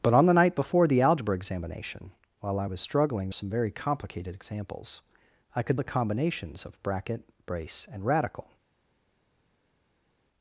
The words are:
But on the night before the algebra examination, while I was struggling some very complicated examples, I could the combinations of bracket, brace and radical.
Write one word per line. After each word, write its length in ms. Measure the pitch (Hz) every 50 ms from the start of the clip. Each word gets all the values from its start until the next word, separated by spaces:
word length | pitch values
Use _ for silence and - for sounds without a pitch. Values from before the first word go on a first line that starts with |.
But 120 | - 120 117
on 120 | 131 160
the 80 | 180 175
night 220 | 175 175 180 175
before 320 | - 135 - - 175 175
the 140 | 156 135 123
algebra 340 | 127 147 170 143 113 107 98
examination, 760 | 92 92 - 95 90 85 85 - - - - - 92 92 95 - _ _ _ _ _
while 200 | - 101 98 98
I 60 | 98
was 160 | 98 92 92
struggling 540 | - - - 143 151 151 131 98 95 95
some 180 | 92 - 104 98
very 200 | 104 120 120 104
complicated 640 | - - - 143 147 143 - - - 87 90 90 87
examples, 680 | 101 - - 107 104 98 - 80 - - - - - _ _ _ _ _ _ _ _ _ _ _
I 80 | 139 -
could 140 | - 139
the 100 | 147 135
combinations 800 | - - 131 117 104 104 113 151 170 - - - 80 73 - -
of 160 | - - _ -
bracket, 400 | 101 98 95 - - 117 117 - _ _ _ _
brace 420 | - 90 85 80 - - - - -
and 140 | 143 101 95
radical. 460 | 113 147 160 131 98 - - - _ _ _ _ _ _ _ _ _ _ _ _ _ _ _ _ _ _ _ _ _ _ _ _ _ _ _ _ _ _ _ _ _ _ _ _ _ _ _